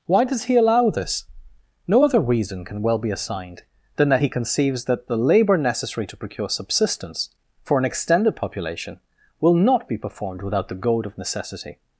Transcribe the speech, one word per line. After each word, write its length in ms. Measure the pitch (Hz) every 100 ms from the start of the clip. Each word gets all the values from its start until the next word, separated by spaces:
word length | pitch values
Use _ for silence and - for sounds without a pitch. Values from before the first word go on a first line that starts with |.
| -
Why 160 | 190
does 220 | 254 254
he 100 | -
allow 340 | 247 226 233 240
this? 360 | 123 87 - - - - - _ _ -
No 180 | 220
other 180 | 285 233
reason 440 | 123 120 101 95
can 180 | 90 104
well 160 | 110 113
be 120 | 110
assigned 520 | 98 - 98 90 87 _ _ _ -
than 120 | 147
that 120 | 127
he 80 | 135
conceives 560 | 123 117 - 139 127
that 240 | - 120 -
the 80 | 113
labour 400 | 127 208 202 185
necessary 500 | 135 - - - 101
to 80 | -
procure 340 | 104 - 101
subsistence 800 | - 101 - 214 - 87 80 - _ _ _
for 160 | - 139
an 80 | 127
extended 500 | - - 170 220 -
population 640 | 98 - 85 85 - - _ _ _ _
will 140 | 165
not 340 | 170 208 254 -
be 100 | 110
performed 440 | - - 98 92
without 260 | 98 101 92
the 60 |
goad 320 | 95 117 117 104
of 120 | -
necessity. 600 | 92 104 - 95 73 - _